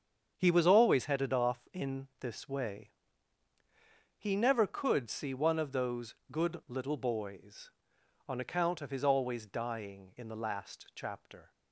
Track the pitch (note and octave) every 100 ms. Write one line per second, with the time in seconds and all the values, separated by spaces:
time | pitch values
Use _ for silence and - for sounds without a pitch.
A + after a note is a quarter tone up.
0 | _ _ _ _ F#3 E3+ E3 G#3 A#3 C#3
1 | - C#3 C3+ B2+ B2 B2 _ F#3 C#3 C3+
2 | C3+ _ B2+ - - C#3 A#2 G2+ A2 _
3 | _ _ _ _ _ _ _ _ _ _
4 | _ _ G#3 G3 A#3+ B3+ G#3 - C4+ D#3+
5 | A#2+ - C#3+ C3 D#3 D#3+ D3 C3 B2+ A#2+
6 | A#2 - _ D3 E3+ D#3 - B2+ B2+ D3
7 | B2 A2 G2+ G2 G2+ - - _ _ _
8 | _ _ - B2 B2 F3 F3 E3+ C#3+ C3+
9 | C#3+ C3+ B2+ A#2+ G#2+ A#2+ A#2+ A2+ G2+ G2
10 | F#2+ - A2+ A2 A2+ G2+ - - - -
11 | A2 G2+ _ F#2 E2 _ _